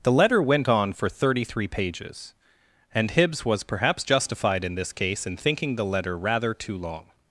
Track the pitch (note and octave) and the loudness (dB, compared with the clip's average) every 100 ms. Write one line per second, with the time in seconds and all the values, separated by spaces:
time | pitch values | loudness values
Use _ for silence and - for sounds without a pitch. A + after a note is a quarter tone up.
0 | B2+ C3 G#3+ A#3+ C3 D3 B2+ A2+ G2 - | 6 6 6 4 4 2 4 2 2 -2
1 | G2+ - C3+ B2 A#2 A#2 G2+ - F#2 E2+ | -4 0 0 0 -4 -4 -4 -2 -4 -6
2 | - - - _ _ _ _ _ _ A2+ | -12 -14 -18 _ _ _ _ _ _ -2
3 | A2 D#3+ F3 D#3 A#2 G#2+ - G#2 C3+ F#3 | 2 4 2 0 -2 -2 -2 0 0 0
4 | - C3+ - A2 G#2 F#2+ F#2 F2+ F2+ - | 0 0 0 -2 0 0 -2 -4 -6 -4
5 | F#2 G2+ F#2+ F2+ D3 D3+ D3+ A#2 G2+ F#2+ | -4 -4 -6 -2 -2 0 -4 -2 -2 -2
6 | F2+ F2 G2 A2+ A2+ A2 - F#2+ E2+ D#2+ | -2 -4 -2 0 -2 -6 -8 -8 -8 -10
7 | - _ _ | -14 _ _